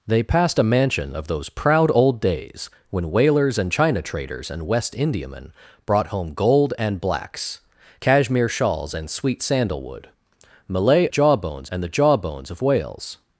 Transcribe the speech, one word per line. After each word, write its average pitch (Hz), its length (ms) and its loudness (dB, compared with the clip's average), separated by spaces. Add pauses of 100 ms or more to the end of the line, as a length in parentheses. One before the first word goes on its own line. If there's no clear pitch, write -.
They 113 160 2
passed 170 360 2
a 135 40 4
mansion 113 520 0
of 78 120 -6
those 76 220 -4
proud 156 440 2
old 123 260 4
days - 500 -4 (200)
when 85 220 -4
whalers 139 460 2
and 92 140 -2
China 147 300 0
traders 67 500 -8
and 80 160 -8
West 113 280 -2
Indiamen 73 580 -6 (320)
brought 104 220 2
home 87 260 -6
gold 127 440 4
and 104 220 -2
blacks, - 640 -6 (380)
Cashmere 127 500 4
shawls 78 440 -2
and 80 160 -8
sweet - 340 -4
sandalwood, 71 640 -2 (580)
Malay 123 420 4
jawbones 87 640 0
and 92 120 -4
the 87 60 -4
jawbones 85 640 0
of 85 100 -10
whales. 120 560 -2 (220)